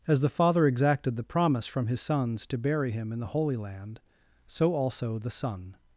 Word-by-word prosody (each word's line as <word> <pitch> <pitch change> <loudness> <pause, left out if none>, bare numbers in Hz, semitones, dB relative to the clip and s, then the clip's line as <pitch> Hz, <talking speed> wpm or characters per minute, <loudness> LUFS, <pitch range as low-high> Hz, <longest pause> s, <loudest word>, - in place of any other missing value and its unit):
As 150 -4 +4
the 150 - +3
father 170 0 +4
exacted 135 -1 +2
the 120 - -5
promise 145 - +1
from 130 -3 -3
his 120 +2 -2
sons 120 -8 -1
to 130 - -4
bury 140 0 0
him 110 0 -5
in 115 - -5
the 120 - -8
Holy 150 -4 0
Land, 100 +1 -11 0.5
so 165 - +1
also 125 -5 -2
the 120 +3 -6
son. 95 -5 -6
125 Hz, 200 wpm, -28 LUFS, 110-145 Hz, 0.5 s, As